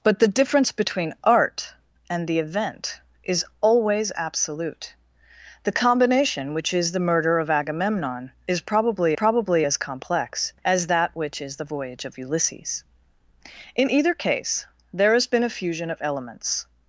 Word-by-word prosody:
But 215 -2 +4
the 225 - +6
difference 270 +5 +3
between 180 -7 -2
art - - +3 0.3
and 170 -1 -3
the 165 -1 +1
event 165 +7 -4 0.2
is 180 -2 0 0.2
always 215 -2 +3
absolute; 160 -1 -4 0.7
the 205 - 0
combination 245 - +3
which 160 +3 -1
is 175 -1 +1
the 185 - -2
murder 170 -2 +2
of 160 -1 -1
Agamemnon 155 -4 -2 0.2
is 180 -2 0
probably 210 -7 +1
probably 200 -3 +2
as 140 -1 +2
complex 140 +6 -3
as 185 -2 +2
that 170 -1 +2
which 155 -2 -5
is 140 -1 -9
the 155 - -6
voyage 140 -4 -8
of - - -12
Ulysses. 150 +6 -2 0.9
In 255 0 +2
either 320 +5 +3
case - - -1 0.3
there 200 +4 +4
has 245 +1 +4
been 240 -1 +2
a 240 - 0
fusion 170 -4 -5
of - - -8
elements. 135 -6 -3
175 Hz, 150 wpm, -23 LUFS, 155-215 Hz, 0.9 s, the